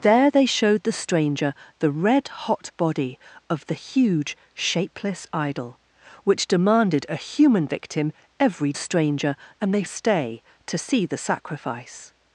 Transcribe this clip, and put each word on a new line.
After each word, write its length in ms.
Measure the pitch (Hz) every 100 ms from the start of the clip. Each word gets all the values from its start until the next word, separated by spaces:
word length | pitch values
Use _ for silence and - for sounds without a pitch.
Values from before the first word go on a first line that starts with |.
There 300 | 208 233 277
they 160 | 277 254
showed 360 | - 214 214
the 80 | 220
stranger 600 | - - 170 151 143 147 - - _
the 140 | 156
red 360 | 147 196 277 -
hot 440 | - - - -
body 440 | - 165 151 131 127 - - _
of 160 | 156 -
the 80 |
huge, 640 | 160 - 269 240 165 143 - _
shapeless 720 | - - 170 196 - 202 175 -
idol 460 | 170 147 139 120 - _ _ - -
which 240 | - 196 -
demanded 580 | 180 190 226 208 147 -
a 80 | 156
human 520 | - - 294 214 143
victim 440 | - - 160 151 - _ _
every 340 | 185 175 147
stranger, 600 | 143 - 175 151 143 147 139 - _
and 140 | 202
they 100 | 208 180
stay 560 | - 233 190 123 113 _ _ -
to 120 | 170
see 280 | - 254 170
the 120 | 135
sacrifice. 920 | - 175 - 147 135 123 123 - - _ _